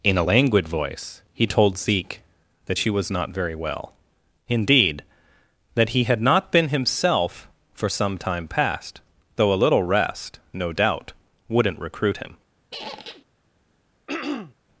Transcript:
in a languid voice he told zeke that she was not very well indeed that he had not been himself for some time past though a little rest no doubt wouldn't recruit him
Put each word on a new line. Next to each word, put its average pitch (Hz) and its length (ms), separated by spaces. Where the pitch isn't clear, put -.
in 95 140
a 87 60
languid 101 460
voice 78 540
he 117 120
told 104 320
zeke - 440
that 95 120
she - 120
was 101 200
not 90 220
very 87 240
well 78 380
indeed 110 560
that 113 140
he 127 140
had 113 180
not 147 300
been 165 180
himself 131 800
for 104 160
some 98 280
time 87 300
past - 540
though 104 160
a - 20
little 120 280
rest - 560
no 90 200
doubt 98 400
wouldn't 110 300
recruit 101 400
him - 180